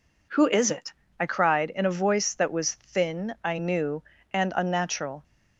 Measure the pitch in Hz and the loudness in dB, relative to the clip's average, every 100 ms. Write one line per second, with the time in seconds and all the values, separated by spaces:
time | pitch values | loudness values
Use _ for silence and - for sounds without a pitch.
0 | _ _ _ - 294 208 233 147 - _ | _ _ _ 2 4 4 2 -2 -10 _
1 | _ _ 175 - 170 151 156 - 190 180 | _ _ -4 2 4 4 0 -2 -2 2
2 | 196 208 202 - 175 165 156 - _ 190 | 2 2 0 -2 -2 0 -4 -8 _ -2
3 | 170 165 208 - 170 170 170 175 147 151 | 0 -2 -6 -6 -6 -4 -2 0 -2 -4
4 | _ _ _ 196 190 180 180 175 175 - | _ _ _ -2 0 0 0 0 -2 -4
5 | 147 143 _ _ _ | -6 -10 _ _ _